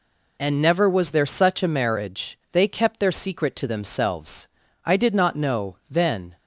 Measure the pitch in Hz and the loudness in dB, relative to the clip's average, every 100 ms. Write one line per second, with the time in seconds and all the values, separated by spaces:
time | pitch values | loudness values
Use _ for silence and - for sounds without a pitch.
0 | _ _ _ _ 143 143 156 170 202 185 | _ _ _ _ -2 2 2 4 2 2
1 | 175 151 139 - 185 - 180 147 120 107 | 2 0 0 2 2 2 -2 0 0 -2
2 | 101 92 - - _ 175 196 - 226 _ | -4 -8 -12 -14 _ 0 0 0 -2 _
3 | 196 - 196 175 143 - 120 107 104 - | -2 0 -8 -4 -4 -2 -4 -4 -4 -2
4 | 110 85 78 - - _ _ _ - 190 | -2 -2 -10 -20 -20 _ _ _ -2 2
5 | 233 196 175 147 143 120 98 90 _ 143 | 2 2 0 0 -2 -2 -4 -10 _ -2
6 | 170 107 87 87 | 0 -2 -8 -18